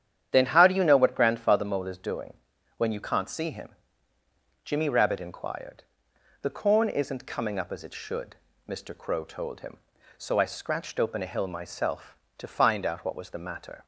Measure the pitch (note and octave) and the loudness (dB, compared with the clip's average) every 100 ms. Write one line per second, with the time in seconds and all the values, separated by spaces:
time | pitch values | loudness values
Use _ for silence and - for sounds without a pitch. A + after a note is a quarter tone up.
0 | _ _ _ C3 B2+ E3 F#3 F#3 E3+ C#3 | _ _ _ 2 6 8 8 6 6 6
1 | B2+ - A2+ A2+ - G2+ G2+ G2 F#2 F2+ | 6 4 2 4 2 2 2 -4 -4 -6
2 | G#2+ E2+ G1+ - _ _ _ _ A#2 G#2 | -6 -6 -8 -16 _ _ _ _ -2 -2
3 | - A2+ F#2+ - E3 G#2 - _ _ _ | -2 -2 -2 -6 -6 -6 -14 _ _ _
4 | _ _ _ _ _ _ - D3 D#3 B2 | _ _ _ _ _ _ -4 -2 2 4
5 | G#2 G2 F2 - - - - - _ _ | 4 2 -6 -10 -8 -8 -10 -18 _ _
6 | _ _ _ _ C#3+ - G#3 G#3+ A3+ - | _ _ _ _ -8 -2 2 4 4 0
7 | C#3 C3 - - A2+ G2+ F2+ F2+ D#2+ - | -2 -6 -6 -4 -2 -2 -4 -6 -10 -14
8 | - F2+ A#1 - _ _ - G2 - - | -6 -6 -6 -16 _ _ -10 -10 -10 -12
9 | - E2+ D#2 - E2 - - - _ _ | -4 -4 -4 -8 -8 -8 -12 -14 _ _
10 | _ _ - G#2+ F#2+ - - D#3+ - - | _ _ -2 0 0 -4 -6 -8 -6 -2
11 | A2+ G#2+ F#2 A#2 F#2+ E2+ F2 - G#2+ D2+ | -2 -2 -6 -4 -6 -6 -10 -4 -4 -4
12 | - _ _ - A#2+ - B2 G#2+ F2 E2 | -12 _ _ -16 -14 2 2 4 -4 -4
13 | - - F#2 E2+ F2 E2+ - - | -6 -8 -10 -10 -8 -10 -12 -18